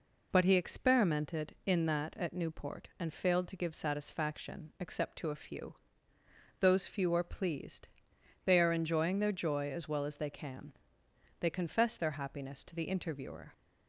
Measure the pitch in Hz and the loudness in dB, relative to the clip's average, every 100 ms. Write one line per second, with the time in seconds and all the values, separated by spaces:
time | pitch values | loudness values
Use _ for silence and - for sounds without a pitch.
0 | _ _ _ 185 180 185 - - 254 254 | _ _ _ 4 6 4 2 0 4 6
1 | 185 151 151 160 151 - - 175 160 151 | 6 2 0 -4 -4 -6 0 2 2 0
2 | 156 - 165 180 165 - - - - _ | -2 -4 -4 -2 -2 -2 -8 -8 -14 _
3 | 165 - 185 175 180 175 170 156 156 147 | -6 0 2 2 0 -4 -4 -2 -2 -2
4 | - - 151 151 - - 151 _ 175 - | -4 -2 -2 -4 -10 -10 -12 _ -8 -2
5 | 165 - 160 147 - 143 - - _ _ | -2 -2 -4 -4 -6 -8 -8 -12 _ _
6 | _ _ _ - - _ 185 185 - - | _ _ _ -20 -20 _ 4 4 0 -2
7 | 180 170 - - 185 139 - - - _ | 0 0 -2 -4 -2 -2 -6 -12 -14 _
8 | _ _ _ _ - 180 170 165 160 165 | _ _ _ _ 4 6 6 2 2 2
9 | 165 196 208 190 165 143 143 143 156 147 | 2 2 0 0 0 0 -2 -4 -2 -2
10 | 147 - 147 - 143 131 143 - _ _ | -2 -4 -6 -6 -10 -8 -14 -18 _ _
11 | _ _ - _ 170 185 170 - 226 - | _ _ -20 _ -2 0 -2 2 2 2
12 | 156 143 139 143 135 139 - 165 160 185 | -4 -2 -6 -6 -8 -8 -8 -6 -2 -2
13 | 170 139 131 78 - - _ _ | -2 -6 -8 -10 -14 -20 _ _